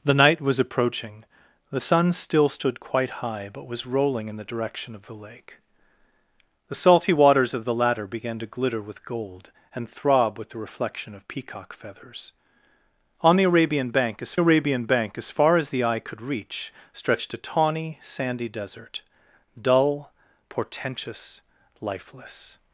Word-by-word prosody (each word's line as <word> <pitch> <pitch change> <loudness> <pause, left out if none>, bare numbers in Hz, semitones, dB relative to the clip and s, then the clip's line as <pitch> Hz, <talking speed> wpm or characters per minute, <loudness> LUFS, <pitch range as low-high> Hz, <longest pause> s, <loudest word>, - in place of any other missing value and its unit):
The 140 -2 +3
night 145 +4 +7
was 135 -1 +2
approaching. 115 -4 -2 0.4
The - - -3
sun 170 +1 +4
still 155 -4 +4
stood 130 -2 -1
quite 130 -1 -2
high 110 -4 -6
but - - -13
was 120 0 -4
rolling 130 -4 -1
in 105 - -10
the 105 - -10
direction 115 0 -7
of 100 0 -19
the 115 - -14
lake. 110 +3 -18 1.1
The - - -5
salty 180 0 +7
waters 140 -6 +6
of 120 -4 -5
the 120 - -1
latter 120 -3 0
began 115 +2 -7
to 115 - -7
glitter 120 0 -3
with 105 0 -15
gold 105 -6 -10 0.2
and 120 -3 -8
throb 130 -6 +2
with 110 - -12
the - - -12
reflection 110 0 -7
of 100 - -19
peacock - - -11
feathers. - - -11 0.9
On 165 +1 +7
the 195 - +5
Arabian 160 -7 +3
bank 115 -4 0
as - - -1
Arabian 155 -7 +3
bank 115 -4 0
as - - -2
far 160 +3 +5
as 155 -3 0
the 130 -2 -1
eye 115 -1 0
could 110 - -13
reach, 120 -4 -6 0.2
stretched - - -1
a - - -8
tawny, 160 -1 -1
sandy 125 -2 -4
desert 105 -3 -8 0.6
dull, 140 +3 +2 0.4
portentous, - - -5 0.4
lifeless. - - -8
125 Hz, 160 wpm, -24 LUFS, 115-145 Hz, 1.1 s, night